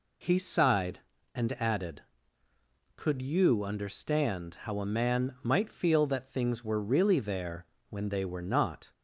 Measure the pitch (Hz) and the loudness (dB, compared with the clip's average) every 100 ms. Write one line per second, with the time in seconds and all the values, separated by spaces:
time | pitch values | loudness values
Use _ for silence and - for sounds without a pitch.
0 | _ _ - 180 - - 139 104 92 90 | _ _ 0 0 2 4 4 4 0 -6
1 | _ _ _ - 117 123 113 104 87 76 | _ _ _ -2 -2 0 0 0 -4 -10
2 | _ _ _ _ _ _ _ _ _ - | _ _ _ _ _ _ _ _ _ -4
3 | 156 135 131 170 180 110 101 101 101 - | -2 -2 -2 2 4 4 0 -4 -4 -6
4 | - 151 135 92 87 - 113 104 101 107 | -2 0 0 -2 -6 -8 -6 -4 -2 0
5 | 120 123 127 127 120 143 214 - 170 156 | 0 0 -2 -4 0 0 0 -2 2 4
6 | 147 131 - 135 120 120 110 107 104 139 | 2 -2 -4 -2 0 -2 -2 -2 2 2
7 | 208 165 104 95 87 85 - _ _ 104 | 4 2 0 -4 -4 -8 -12 _ _ -6
8 | 104 98 95 90 90 127 101 76 - _ | -2 -2 -2 -4 -2 0 0 -4 -18 _